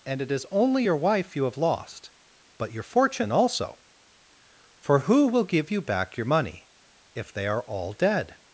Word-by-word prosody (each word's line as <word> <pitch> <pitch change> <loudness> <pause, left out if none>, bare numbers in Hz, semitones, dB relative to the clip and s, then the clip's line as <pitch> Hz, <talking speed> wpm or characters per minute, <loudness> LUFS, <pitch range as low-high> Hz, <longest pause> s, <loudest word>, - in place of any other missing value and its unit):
And 135 0 -5
it 135 0 -5
is 135 -1 -2
only 250 +6 +3
your 195 -8 +3
wife 185 +2 0
you 140 - -1
have 130 0 -3
lost, 165 +2 -3 0.5
but 110 -1 -6
your 110 0 -8
fortune 255 0 +1
also. 245 0 +1 1.0
For 140 -1 +4
who 240 - +5
will 245 -1 +3
give 165 -6 0
you 205 -1 -1
back 95 - -3
your 115 - -4
money 155 +4 -1 0.4
if - - -10
they 100 0 -4
are 105 - -1
all 100 -2 -7
dead? - - 0
160 Hz, 185 wpm, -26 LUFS, -, 1.0 s, who